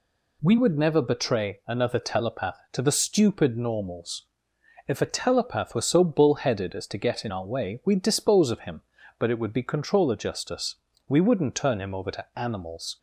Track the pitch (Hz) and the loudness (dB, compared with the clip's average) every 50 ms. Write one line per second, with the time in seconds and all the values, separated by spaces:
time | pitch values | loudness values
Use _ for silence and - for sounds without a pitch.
0 | _ _ _ _ _ _ _ _ 147 170 226 240 254 226 156 143 151 160 156 160 | _ _ _ _ _ _ _ _ 2 4 4 6 4 2 2 2 0 2 2 2
1 | 127 110 120 - - - 131 113 107 101 95 - _ - 117 123 123 117 - 113 | 2 0 -2 -2 0 0 0 0 0 -4 -6 -8 _ -6 -2 0 0 0 0 -2
2 | - - - 110 113 113 - - - 92 - - _ _ - - 123 143 135 - | -4 0 -2 0 0 0 -4 -4 -6 -6 -6 -10 _ _ -6 -2 0 0 0 0
3 | - - - 202 214 208 202 - 160 135 113 117 120 120 113 107 101 90 87 87 | -2 0 2 4 4 4 4 2 0 0 2 -2 -4 -4 -4 -4 -6 -6 -10 -12
4 | 85 - - - _ _ _ _ _ _ _ _ _ _ _ - _ - 143 - | -12 -12 -14 -14 _ _ _ _ _ _ _ _ _ _ _ -14 _ -6 -2 -2
5 | 156 - - - - 254 254 254 - - - 110 92 - - 120 - - - 170 | -2 -2 -2 -2 0 2 2 2 0 0 -4 -4 -4 -2 -4 -4 -4 2 4 4
6 | 185 170 139 - 147 147 147 - - 139 117 101 95 85 - 98 - - - 101 | 4 4 4 4 6 6 4 2 0 0 0 0 -4 -6 -6 -10 -10 -8 -8 -2
7 | - 120 117 - - 113 95 92 95 95 120 135 110 92 104 127 _ 190 208 185 | -2 -2 -2 -2 -6 -6 -6 -6 -6 -6 -4 -4 -4 -4 -6 -2 _ 2 2 2
8 | - 226 202 - - - 214 190 160 120 110 - - - 82 76 _ _ _ _ | 2 0 -2 2 2 4 6 6 6 4 0 -6 -6 -12 -12 -12 _ _ _ _
9 | - - _ _ 117 113 120 113 117 107 110 131 123 - - 151 143 - - 202 | -20 -20 _ _ -2 0 0 -2 -2 -2 -2 -4 -4 -2 -6 -4 -2 0 2 2
10 | 180 135 107 - - 92 - - - - 85 - - - - _ _ _ _ _ | 2 2 0 -2 -4 -6 -6 -6 -10 -10 -8 -8 -8 -10 -10 _ _ _ _ _
11 | _ - 131 151 185 226 247 190 156 117 - - - 139 120 98 95 98 95 95 | _ 2 2 4 4 4 2 2 0 -4 -4 -2 -2 -2 -2 -2 -6 -6 -8 -6
12 | 90 101 - - - _ _ 123 120 123 113 98 85 82 82 82 - - - _ | -6 -6 -8 -8 -14 _ _ -6 -6 -4 -4 -6 -8 -10 -12 -12 -12 -14 -12 _